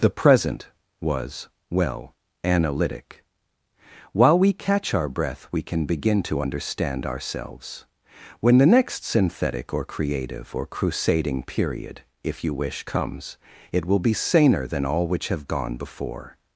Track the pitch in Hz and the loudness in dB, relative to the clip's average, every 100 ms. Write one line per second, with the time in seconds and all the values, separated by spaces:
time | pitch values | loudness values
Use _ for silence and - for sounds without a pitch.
0 | 107 - 151 131 78 55 - _ _ _ | 2 4 6 6 4 -6 -10 _ _ _
1 | 80 69 62 - - _ _ 87 80 58 | -4 -4 -6 -12 -18 _ _ 0 0 -4
2 | 65 _ _ _ 87 90 80 71 80 57 | -12 _ _ _ 0 2 2 0 -2 -4
3 | _ - _ _ _ _ _ _ - - | _ -20 _ _ _ _ _ _ -20 -20
4 | - 92 127 180 196 196 - 202 - 90 | -6 4 6 6 4 2 -2 -2 0 -2
5 | 76 65 73 64 - 82 - 85 76 80 | 0 -2 -4 -4 -6 -6 -2 -2 0 0
6 | 110 104 - 71 69 71 - - 78 67 | 2 0 0 -2 -2 -4 -8 -4 -4 -2
7 | 73 65 - 65 57 62 - - _ _ | -6 -6 -8 -8 -8 -12 -16 -18 _ _
8 | _ - - - 117 123 143 254 247 - | _ -20 -20 0 6 8 8 6 4 -8
9 | - 113 92 - 76 62 - 73 71 - | -2 2 2 0 -4 -4 -4 -6 -4 -4
10 | 73 71 64 58 58 65 69 - 92 - | -2 -2 -4 -10 -8 -8 -8 -2 -2 0
11 | - 82 76 65 - - 82 58 53 - | 0 0 0 -4 -4 -4 -2 -4 -10 -14
12 | _ _ 80 - 78 69 71 - - 85 | _ _ -8 -4 -4 -2 -6 -6 -6 -4
13 | 64 65 - - _ - - 90 85 98 | -4 -8 -14 -18 _ -20 -4 -4 2 2
14 | 107 107 - 165 147 85 65 73 69 78 | 2 0 2 4 6 4 0 -2 -2 0
15 | 87 87 - 87 73 76 58 60 73 - | 0 -2 -2 -6 -4 -4 -4 -6 -10 -8
16 | 64 62 62 _ _ | -8 -8 -14 _ _